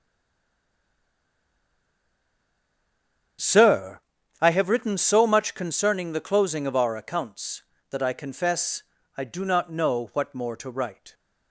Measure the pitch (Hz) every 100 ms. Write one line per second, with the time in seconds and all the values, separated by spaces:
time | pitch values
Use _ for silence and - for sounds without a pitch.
0 | _ _ _ _ _ _ _ _ _ _
1 | _ _ _ _ _ _ _ _ _ _
2 | _ _ _ _ _ _ _ _ _ _
3 | _ _ _ - - 196 226 113 95 -
4 | _ _ _ _ 165 170 180 233 226 196
5 | - 214 226 214 - - 175 - 208 190
6 | 175 156 - 202 190 151 139 127 120 110
7 | - 170 120 - - - _ _ _ 135
8 | 131 127 139 127 175 175 - - _ _
9 | _ - 139 170 190 180 165 160 156 120
10 | 117 143 139 127 120 113 135 123 120 95
11 | - _ _ _ _